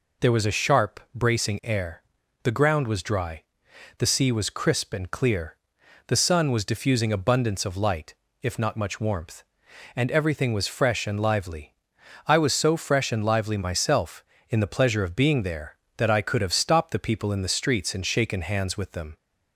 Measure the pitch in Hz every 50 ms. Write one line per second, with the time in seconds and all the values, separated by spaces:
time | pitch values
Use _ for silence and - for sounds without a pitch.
0 | _ _ _ _ - 123 117 113 101 107 - - - - 143 127 107 101 _ -
1 | - _ - 110 117 117 117 110 - - 101 98 - 117 110 101 90 85 82 -
2 | _ _ _ _ _ _ _ _ _ - 110 135 143 151 156 151 139 110 110 92
3 | - - 107 95 87 82 80 80 _ _ _ _ _ _ - - - - _ _
4 | 127 - - - 139 127 117 110 95 - _ - - 170 135 - - _ - 95
5 | 92 - - - 135 123 107 90 80 78 - _ _ _ _ _ _ _ - -
6 | _ - 127 - - - 180 170 160 143 123 110 98 - 113 - - 139 131 117
7 | 117 107 107 98 92 - 123 127 123 113 101 - - 104 90 98 104 104 92 80
8 | 76 - - _ _ _ _ _ - 120 - - 113 110 - 110 104 101 - -
9 | 110 107 104 85 82 - - - _ _ _ _ _ _ - - - - - 127
10 | 123 131 139 156 147 160 143 - 139 123 113 101 95 - - - 143 123 113 -
11 | - 107 101 104 107 107 107 104 87 90 82 78 73 _ _ _ _ _ _ _
12 | - - - - _ - 151 165 156 131 - - - 156 165 160 - - 143 139
13 | 131 - 120 110 104 110 110 113 104 107 107 101 92 90 90 - - - 147 120
14 | 87 - - - _ _ _ _ _ _ - 110 104 - - - 131 127 104 107
15 | 98 87 85 - 131 156 151 131 98 92 82 76 76 - - _ _ _ _ -
16 | 117 107 107 107 101 - - 104 101 90 - - - - 160 165 - _ - -
17 | - - 110 - - 104 101 98 95 90 - - - 147 131 98 - - - 95
18 | 87 - - 123 113 - - 95 82 87 104 98 95 92 - - 95 - - 87
19 | 78 78 78 _ _ _ _ _ _ _ _